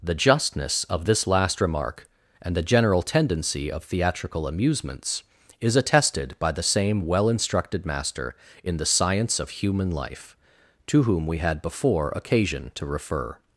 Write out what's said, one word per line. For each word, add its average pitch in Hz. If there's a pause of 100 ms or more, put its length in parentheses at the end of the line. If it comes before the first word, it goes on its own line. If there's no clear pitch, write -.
The 85
justness 104
of 87
this 107
last 95
remark, 76 (320)
and 87
the 85
general 104
tendency 80
of 78
theatrical 87
amusements, 82 (360)
is 113
attested 127
by 80
the 82
same 101
well 92
instructed 101
master 69 (260)
in 87
the 76
science 98
of 69
human 98
life, - (500)
to 147
whom 90
we 80
had 80
before 82
occasion 82
to 73
refer. 71 (180)